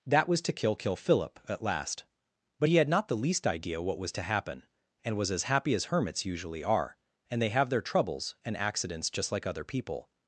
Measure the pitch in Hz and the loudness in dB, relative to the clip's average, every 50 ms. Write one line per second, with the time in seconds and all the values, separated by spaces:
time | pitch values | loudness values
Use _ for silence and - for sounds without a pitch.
0 | _ 131 127 151 156 170 175 165 - - - - - 110 107 - - 107 92 - | _ 4 4 4 4 4 0 0 0 -4 -4 2 0 0 0 2 0 -2 -2 0
1 | - - 160 104 82 - _ - _ - 101 - 110 104 92 76 71 - - - | 4 4 4 4 4 -2 _ -16 _ -6 -6 -4 -2 -2 -2 -2 -4 -6 -8 -10
2 | - _ _ _ _ _ _ _ _ _ _ _ 151 156 170 165 151 139 165 196 | -12 _ _ _ _ _ _ _ _ _ _ _ 2 6 6 6 6 6 2 0
3 | 214 - 123 107 120 160 180 - - 107 85 82 82 87 80 82 87 95 85 - | 2 0 -2 0 0 0 0 0 0 0 -2 0 -4 -4 -4 -2 -2 -2 -2 -2
4 | 95 - - - 85 87 107 101 - - 73 65 - _ _ _ _ _ _ _ | -4 -6 -4 -6 -2 0 -2 -2 -2 -4 -10 -10 -12 _ _ _ _ _ _ _
5 | _ 117 107 104 104 92 95 87 - - 135 139 - 156 120 92 - - 175 175 | _ -4 -2 0 0 0 0 -2 0 0 0 0 2 2 0 0 0 0 0 0
6 | 127 82 - - - 95 90 82 90 82 82 80 76 95 110 92 69 62 - _ | 0 0 -4 -4 -4 -4 -4 -4 -6 -6 -6 -4 0 2 2 2 2 -2 -8 _
7 | _ _ _ _ _ _ 123 117 117 107 107 131 139 123 131 117 - - - 185 | _ _ _ _ _ _ 0 0 0 2 4 2 2 4 2 -2 -2 2 2 2
8 | 135 90 71 67 - - - _ _ 117 107 85 101 104 - - - 92 85 80 | 2 2 -2 -6 -6 -10 -12 _ _ -6 -4 -2 -2 -2 -2 -2 -4 -4 -6 -6
9 | 80 - - 98 95 - 104 101 - 95 85 80 76 - - 131 - - - 64 | -6 -4 -4 -4 -2 -2 -2 -2 -2 -4 -4 -4 -6 -4 -6 -6 -4 -4 -8 -8
10 | - _ _ _ _ | -8 _ _ _ _